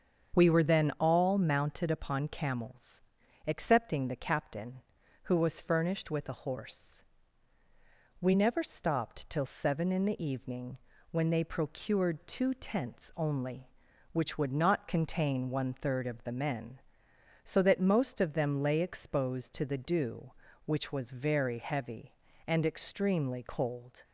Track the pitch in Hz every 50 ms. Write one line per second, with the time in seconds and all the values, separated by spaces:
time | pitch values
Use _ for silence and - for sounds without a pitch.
0 | _ _ _ _ _ _ - 180 175 170 160 165 160 156 165 156 156 147 - -
1 | 160 160 165 175 180 185 196 202 180 160 143 143 143 151 - - 175 156 156 -
2 | - - 139 135 147 151 - - 156 139 127 120 113 113 - - - - - -
3 | - _ _ _ _ _ _ _ - 156 156 - - - 226 233 226 - - 139
4 | 131 123 127 - - - 160 151 - - - 107 107 120 127 127 _ _ _ _
5 | _ _ _ _ - - 185 165 165 160 - - - - 170 160 165 175 196 -
6 | - - 156 147 - - 127 - - 139 127 - - - - - - - - -
7 | - _ _ _ _ _ _ _ _ _ _ _ _ _ _ - - - - _
8 | _ _ _ - 175 185 190 196 202 233 - 339 320 - - - - 175 147 127
9 | 113 - - - - - - 156 135 - - - - 143 143 147 175 185 185 185
10 | 190 202 214 - 165 147 131 123 - - 123 123 123 123 127 - - - - -
11 | _ - - 165 160 165 165 165 165 - - - 156 147 - - - - 208 196
12 | 185 175 160 151 - - - - 254 262 262 - - - - 190 131 117 - -
13 | - - - - 160 151 147 135 123 127 127 131 131 - - - _ _ _ _
14 | - _ - 165 160 - - - 147 127 131 151 165 185 202 - - - - 165
15 | 160 - - 175 156 143 135 127 127 127 123 135 131 127 123 - - 147 131 127
16 | 123 123 117 113 - 120 120 127 143 151 127 110 - - 131 135 _ - _ _
17 | _ _ _ _ _ _ - - _ - - 196 180 190 185 - 185 190 196 233
18 | 269 - - - 196 156 143 160 147 143 143 139 143 147 151 156 180 185 - -
19 | - - - 143 131 127 131 127 123 - - - 156 123 139 131 127 - 175 170
20 | 139 113 110 107 - 127 - - - - - _ - - 156 147 - - - 139
21 | 123 - 135 120 131 151 151 147 135 123 120 117 - - 147 143 120 - 113 110
22 | - - _ _ _ _ - - - - 165 165 151 160 - - - - - -
23 | 202 202 190 165 143 131 127 127 120 - - - 135 120 123 123 120 123 - -
24 | - _